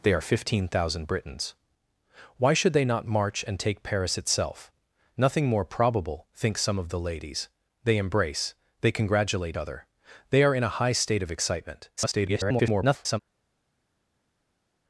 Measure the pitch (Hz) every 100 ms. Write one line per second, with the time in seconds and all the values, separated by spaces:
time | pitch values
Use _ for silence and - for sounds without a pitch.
0 | 107 85 - 117 - 107 92 92 85 82
1 | 82 92 76 64 - - _ _ _ _
2 | _ - - - 123 160 190 147 127 113
3 | - 107 101 - - 98 110 101 - 101
4 | 90 - - - 82 - - _ _ _
5 | _ - 131 - 139 110 92 - 120 113
6 | 82 73 _ - 113 101 - 98 85 90
7 | 85 80 78 - - _ _ _ 120 107
8 | 95 104 82 - - _ _ _ 117 -
9 | 104 104 104 95 85 80 73 65 _ _
10 | - - _ 135 143 127 113 - 123 120
11 | - 107 87 85 - 85 76 73 - -
12 | - 107 95 101 98 120 113 101 123 139
13 | - 107 _ _ _ _ _ _ _ _
14 | _ _ _ _ _ _ _ _